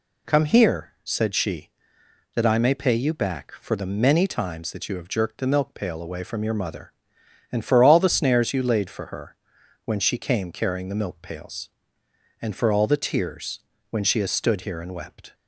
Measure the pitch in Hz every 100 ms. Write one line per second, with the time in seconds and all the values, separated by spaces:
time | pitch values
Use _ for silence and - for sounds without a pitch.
0 | _ _ - 151 151 233 208 87 - _
1 | - - 107 - 110 85 - _ _ _
2 | _ _ _ - 110 110 123 135 135 117
3 | 139 160 98 80 - - - 98 95 101
4 | 123 160 190 - 92 82 82 85 - 92
5 | 85 - 110 - 131 143 131 - 95 82
6 | 85 90 90 107 110 110 87 - - _
7 | _ _ _ _ _ 120 - 123 127 165
8 | 175 - 135 123 117 131 123 113 95 -
9 | 80 76 73 _ _ _ _ _ - 104
10 | - 120 - 117 90 - 101 92 92 104
11 | 98 - - 78 - - - _ _ _
12 | _ _ _ _ 113 104 117 104 107 147
13 | - 123 87 73 - - _ _ _ 110
14 | 101 117 98 - - 101 101 85 87 87
15 | 73 - - _